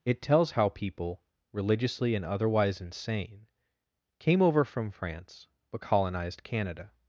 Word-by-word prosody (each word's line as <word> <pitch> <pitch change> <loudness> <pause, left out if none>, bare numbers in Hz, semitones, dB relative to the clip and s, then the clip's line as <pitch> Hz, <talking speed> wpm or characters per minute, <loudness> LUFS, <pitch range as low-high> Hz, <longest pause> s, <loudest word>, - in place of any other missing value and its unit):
It 125 0 0
tells 150 +5 +4
how 105 -3 +3
people 90 -4 -7 0.3
religiously 110 +3 0
and 95 -5 -4
otherwise 100 0 +1
insane 100 +3 -7 0.7
came 170 +4 +4
over 160 -5 +6
from 115 -4 -6
France 90 -2 -10 0.2
but - - -8
colonized 90 -3 -1
Canada. 105 -8 -5
105 Hz, 125 wpm, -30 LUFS, 95-120 Hz, 0.7 s, over